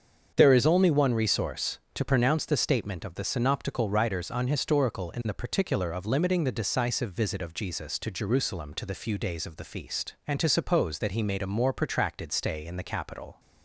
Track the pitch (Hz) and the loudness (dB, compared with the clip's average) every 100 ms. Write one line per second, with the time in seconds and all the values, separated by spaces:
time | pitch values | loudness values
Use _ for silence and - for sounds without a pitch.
0 | _ _ _ - 147 127 135 180 185 143 | _ _ _ 6 8 8 6 6 6 4
1 | 135 113 110 - 82 - - - _ - | 4 2 0 0 -2 -4 -6 -8 _ -6
2 | - 131 123 156 - 147 - 127 - 90 | 2 4 4 2 0 -2 2 0 0 -6
3 | 98 90 95 120 123 139 - - 107 104 | -6 -6 -4 0 0 0 -2 -2 0 2
4 | 113 92 85 123 127 143 - 147 127 - | 2 0 -2 -2 0 -2 2 2 2 -2
5 | 85 123 110 - - - 190 113 87 87 | -6 -4 -4 -4 -4 -2 0 0 0 -2
6 | 98 135 175 180 143 107 104 135 120 - | -2 0 2 2 0 -2 -2 0 0 -2
7 | 110 90 107 98 85 - 98 - 73 - | -4 -2 -2 -2 -6 -4 -6 -6 -6 -6
8 | 113 92 101 131 - 90 76 76 92 98 | -6 -4 0 0 0 -6 -8 -8 -6 -6
9 | - 101 104 85 85 80 - 92 69 - | -4 -2 -2 -4 -8 -10 -10 -10 -8 -8
10 | - - - 143 156 - - 170 90 - | -8 -10 -6 0 2 2 2 2 2 -2
11 | 104 104 104 98 98 104 131 - 156 - | -2 0 0 -2 -2 0 0 0 -2 0
12 | 92 - 78 - - 78 80 90 - 95 | -2 -4 -6 -4 -2 -4 -6 -6 -4 -6
13 | 78 - - - _ _ | -6 -10 -12 -16 _ _